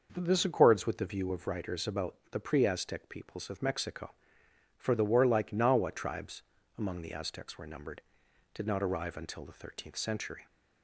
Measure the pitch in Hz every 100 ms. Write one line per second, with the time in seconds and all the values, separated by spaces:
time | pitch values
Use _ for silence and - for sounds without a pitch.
0 | _ - 175 185 180 - 135 107 - -
1 | 90 98 92 90 - 90 85 92 - 98
2 | 92 - _ 110 - - 110 92 - -
3 | _ - - 87 - 95 - - - -
4 | - _ _ _ _ _ _ _ - 117
5 | 104 120 127 110 104 107 120 127 87 -
6 | - 82 90 - _ _ _ - 101 87
7 | 82 80 80 - - - 80 76 76 76
8 | _ _ _ _ _ - 104 98 95 90
9 | 87 82 82 - 73 - 80 - - -
10 | - 107 - - - _ _ _